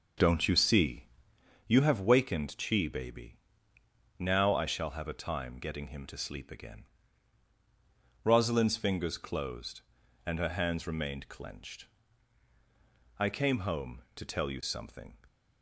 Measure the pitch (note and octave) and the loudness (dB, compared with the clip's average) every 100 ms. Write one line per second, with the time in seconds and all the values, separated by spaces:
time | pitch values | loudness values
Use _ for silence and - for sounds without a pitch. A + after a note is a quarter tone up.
0 | _ - F2 E2 - F2 - A2 D2 A#1+ | _ 4 4 6 4 2 6 4 4 -2
1 | - - _ _ _ _ - A#2+ D3+ A2+ | -16 -20 _ _ _ _ 4 6 6 2
2 | G2 B2+ - E2 D2 - - A2 D#2 C2 | 6 6 6 -4 -4 -6 0 0 0 -4
3 | B1 A#1+ A#1 - _ _ _ _ _ _ | -8 -12 -18 -20 _ _ _ _ _ _
4 | _ _ F2+ F#2+ G2+ D2+ D#2 - D#2+ D2+ | _ _ 0 4 4 4 0 -2 -4 -4
5 | D2 D2+ - D2+ B1+ B1 D2+ D2+ C#2+ C#2+ | -8 -6 -4 -4 -6 -8 -8 -8 -8 -10
6 | C#2 C#2 - C#2+ C2 A#1 A1+ G#1+ - _ | -12 -10 -8 -8 -10 -14 -14 -16 -20 _
7 | _ _ _ _ _ _ _ _ _ _ | _ _ _ _ _ _ _ _ _ _
8 | _ _ A2 A#2 A2+ A#2 A2 - G2+ F#2 | _ _ 4 6 6 4 2 2 0 0
9 | E2 - - E2 C2+ A#1+ - - _ _ | -2 -4 -6 -4 -4 -8 -12 -16 _ _
10 | _ _ - E2+ E2 F2 F2 E2+ E2+ D#2+ | _ _ -6 -2 -2 0 -2 -2 -4 -4
11 | C#2+ C#2 - - G1+ G1+ - - - _ | -4 -6 -12 -14 -14 -14 -16 -16 -20 _
12 | _ _ _ _ _ _ _ _ _ _ | _ _ _ _ _ _ _ _ _ _
13 | _ - G2+ - C#3+ B2 F#2+ D#2 B1+ A#1+ | _ -2 -2 0 0 0 -2 -4 -6 -12
14 | - - - - C#2+ C2+ - A#1 A1 - | -18 -14 -8 -4 -2 -4 -6 -8 -10 -16
15 | G1+ - _ _ _ _ | -16 -20 _ _ _ _